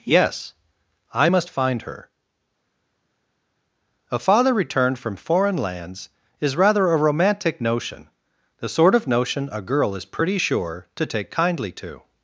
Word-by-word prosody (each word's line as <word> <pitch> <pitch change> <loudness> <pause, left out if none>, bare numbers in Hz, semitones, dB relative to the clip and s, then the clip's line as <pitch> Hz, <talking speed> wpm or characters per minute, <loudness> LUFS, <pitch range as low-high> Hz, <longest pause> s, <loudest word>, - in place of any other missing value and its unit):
Yes; - - +2 0.6
I 155 - +4
must 175 0 +2
find 130 -3 -2
her. - - -13 2.0
A 120 - -1
father 235 - +4
returned 130 - 0
from 110 -5 -7
foreign 180 - +1
lands 90 - -7 0.3
is 145 -1 -1
rather 195 -1 +4
a 165 - +4
romantic 165 - +1
notion 115 0 -4 0.5
the 115 - -5
sort 165 - +5
of 235 - +1
notion 125 +3 -1
a 110 0 -6
girl 125 -1 0
is 95 -1 -8
pretty 165 - -2
sure 85 - -2
to - - -2
take 105 -2 -5
kindly 165 - -1
to." - - -13
140 Hz, 140 wpm, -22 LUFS, 115-180 Hz, 2.0 s, sort